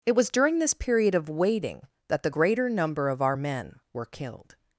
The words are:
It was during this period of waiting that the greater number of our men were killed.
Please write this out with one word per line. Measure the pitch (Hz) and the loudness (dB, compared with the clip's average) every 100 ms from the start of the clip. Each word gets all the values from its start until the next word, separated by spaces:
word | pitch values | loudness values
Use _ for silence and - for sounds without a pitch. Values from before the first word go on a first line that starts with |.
It | - | 4
was | 240 247 | 2 2
during | 254 285 330 | 2 2 2
this | 311 | 0
period | - - 233 214 | -2 0 2 4
of | 180 156 | 2 -2
waiting | 151 185 220 131 71 - _ _ | 0 0 0 -4 -10 -20 _ _
that | 151 | -2
the | 156 | 0
greater | 147 170 233 247 | 2 2 2 0
number | 214 160 147 139 | 0 -2 0 -2
of | 131 | 0
our | 135 | 0
men | 135 143 131 87 - _ | 0 -4 -4 -8 -16 _
were | 127 | -10
killed. | 117 - 135 107 - - _ | -10 -10 -12 -12 -20 -20 _